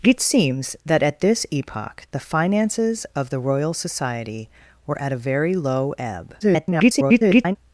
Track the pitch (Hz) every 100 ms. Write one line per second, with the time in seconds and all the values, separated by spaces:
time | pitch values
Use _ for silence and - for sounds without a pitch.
0 | 226 254 - 277 147 131 131 - 165 160
1 | 147 143 190 226 - 143 - 110 107 -
2 | - - - 160 175 208 220 - 226 226
3 | - 143 127 135 127 139 156 160 170 -
4 | 131 117 110 110 110 - - _ - 147
5 | 139 127 131 135 160 185 139 131 139 -
6 | 120 90 - - 208 175 - 170 226 -
7 | 269 233 214 220 170 196 _